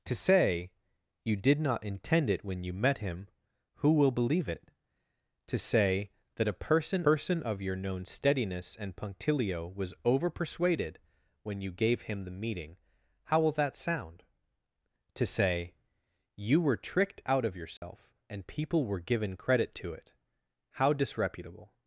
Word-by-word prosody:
To 125 - -1
say, 95 - +4 0.5
you 110 - +1
did 135 +9 +4
not 130 -8 0
intend 105 - +1
it 95 - 0
when 95 -3 -6
you 90 0 -5
met 130 +9 +2
him, 95 -1 -7 0.5
who 150 +1 +4
will 145 -3 +6
believe 135 +8 +1
it? 85 - -8 0.8
To - - -1
say, 100 -2 +3 0.3
that 110 - 0
a 105 -4 -4
person 165 +3 +2
person 155 +2 +3
of 110 -6 -4
your 95 -1 -3
known 95 -1 -5
steadiness 100 -10 -1
and 100 -4 -8
punctilio 100 - -2
was 95 -2 -5
over 135 +9 +3
persuaded 170 +1 -1 0.4
when 100 -2 -6
you 95 -1 -5
gave 110 +6 +1
him 100 -3 -6
the 90 - -9
meeting, 90 -4 -6 0.5
how 160 +1 +3
will 160 -1 +4
that 145 -2 0
sound? 85 - -4 0.9
To - - +1
say, 90 -2 +1 0.6
you 115 +11 +3
were 140 -8 +3
tricked 195 - -1
out 130 -2 +2
of 95 -4 -3
yourself, 80 -1 -12
and 100 -2 -10
people 155 -1 -1
were 100 -3 -3
given 105 0 -1
credit 125 +4 +1
to - - -6
it, - - -18 0.6
how 135 +2 +3
disreputable! 140 -4 -3
110 Hz, 155 wpm, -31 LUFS, 95-145 Hz, 0.9 s, will